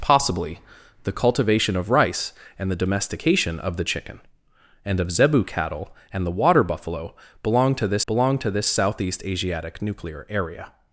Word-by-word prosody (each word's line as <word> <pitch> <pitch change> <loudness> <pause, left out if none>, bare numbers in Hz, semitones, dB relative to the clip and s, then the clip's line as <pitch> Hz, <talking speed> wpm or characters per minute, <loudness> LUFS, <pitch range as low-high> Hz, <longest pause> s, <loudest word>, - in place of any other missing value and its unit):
Possibly 140 -12 +2 0.4
the - - -2
cultivation 110 -4 +2
of 90 -1 -3
rice - - +3 0.2
and 95 -1 -4
the 95 - -1
domestication 100 - +1
of 90 -1 -5
the 85 - -1
chicken - - -4 0.6
and 100 -2 -2
of 90 0 -1
zebu 140 - +5
cattle 95 - -5 0.2
and 95 -1 -3
the 85 0 -4
water - - +6
buffalo - - -6 0.3
belong 125 +4 +3
to 125 -5 -1
this 100 0 +1
belong 125 +4 +2
to 115 -5 -2
this 105 +1 -1
southeast 95 -2 0
Asiatic 90 -3 -4
nuclear 85 -8 -7
area. - - -5
100 Hz, 160 wpm, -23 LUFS, 90-120 Hz, 0.6 s, water